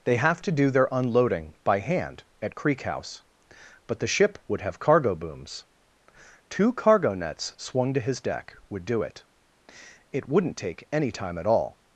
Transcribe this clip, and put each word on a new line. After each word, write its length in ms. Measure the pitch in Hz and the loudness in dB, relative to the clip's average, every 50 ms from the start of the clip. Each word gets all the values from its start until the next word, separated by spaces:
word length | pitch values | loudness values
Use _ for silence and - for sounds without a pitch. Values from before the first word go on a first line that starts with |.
| _ | _
"They 120 | 123 123 | 0 0
have 260 | 113 135 160 170 170 | 2 2 0 0 0
to 100 | - 202 | -2 -2
do 200 | 165 139 139 139 | 2 2 2 4
their 160 | 131 135 127 - | 6 4 4 4
unloading 640 | 131 127 127 123 113 123 127 117 98 85 80 78 - _ _ | 2 -2 0 2 4 4 4 4 0 -2 -4 -12 -18 _ _
by 140 | 107 101 | 0 0
hand 460 | 101 98 - 180 165 90 69 65 - - _ _ _ | 2 0 -2 -2 -2 -2 -6 -10 -14 -20 _ _ _
at 140 | 107 101 - | -8 -8 -8
Creek 260 | - - 151 139 - | -2 -2 -2 -2 0
House, 400 | - 104 73 67 - - - - _ _ _ _ _ _ - - - - - - _ | -4 -6 -6 -6 -8 -12 -16 -18 _ _ _ _ _ _ -20 -20 -20 -20 -20 -20 _
but 140 | - 117 - | -8 -4 -4
the 80 | - | -2
ship 320 | 110 - - 196 202 - - _ | -2 2 2 2 2 2 -6 _
would 140 | - 104 92 | -6 -6 -4
have 180 | 101 95 90 - | -4 -8 -8 -2
cargo 340 | - - 151 170 135 110 92 | 4 4 4 6 4 2 -2
booms. 520 | 80 85 80 73 65 69 - - - - _ _ _ _ _ _ _ _ _ _ - - - - _ _ _ | -2 -6 -10 -10 -12 -14 -14 -16 -16 -18 _ _ _ _ _ _ _ _ _ _ -20 -20 -20 -20 _ _ _
Two 240 | - - 196 247 240 | 0 2 2 2 2
cargo 400 | - - 220 220 208 160 110 98 | 2 4 6 6 6 4 0 0
nets 400 | 92 85 78 73 - - - - - | -2 -6 -6 -6 -8 -10 -10 -10 -12
swung 340 | - - - 127 123 135 135 | -16 -4 -2 0 0 0 -2
to 60 | 135 | -2
his 200 | 104 131 127 - | -2 -2 -4 -4
deck 360 | - 104 80 60 - - - - - | -4 -6 -6 -6 -8 -14 -20 -20 -14
would 160 | _ 104 98 87 | _ -10 -8 -4
do 200 | 101 120 110 82 | -2 -2 -2 -2
it. 200 | 65 - - _ _ _ _ _ _ _ _ _ - - - - - - _ _ _ | -4 -8 -16 _ _ _ _ _ _ _ _ _ -20 -20 -20 -20 -20 -20 _ _ _
It 160 | - 135 - | -8 -8 -4
wouldn't 300 | 120 139 202 185 127 - | 2 0 2 2 0 -6
take 300 | - - 92 82 - - _ | -6 -8 -8 -8 -10 -10 _
any 200 | - 156 156 117 | -4 -2 -2 -2
time 260 | 101 - 104 90 87 | -4 -6 -8 -6 -6
at 80 | 85 82 | -2 2
all." 320 | 104 113 98 69 57 - _ _ _ _ | 2 2 2 2 -2 -8 _ _ _ _